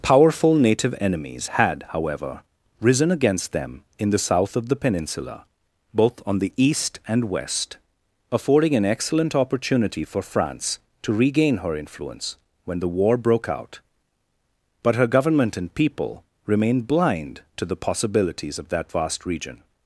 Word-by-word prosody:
Powerful 160 +3 +6
native 120 -2 +3
enemies 75 -11 -3
had, - - +1
however, 80 -2 -5 0.4
risen 130 +9 +5
against 125 - +1
them 65 +2 -6 0.2
in 105 -1 0
the 105 - +3
south 100 +1 +1
of 120 -1 -3
the 140 - +2
peninsula, 85 - -4 0.5
both 115 +3 +3
on 100 -1 0
the 95 0 -2
east 140 +4 +2
and 115 -1 0
west, - - -3 0.5
affording 150 +2 +4
an 100 - +3
excellent 160 +10 0
opportunity 130 - 0
for - - -4
France - - -2 0.2
to 115 - -2
regain 140 +1 +3
her 80 -3 -4
influence 75 -1 -8 0.3
when 90 -1 -5
the 90 0 -2
war 100 +7 +3
broke 115 -1 +1
out; - - -7 1.0
but 120 -1 +3
her 130 -1 +5
government 130 -3 +3
and 90 -1 -7
people 150 0 -2 0.2
remained 110 +3 +1
blind 145 - 0 0.2
to - - -4
the - - -5
possibilities 75 - -2
of - - -12
that - - -4
vast - - -3
region. 85 -3 -7
115 Hz, 150 wpm, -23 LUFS, 95-135 Hz, 1.0 s, Powerful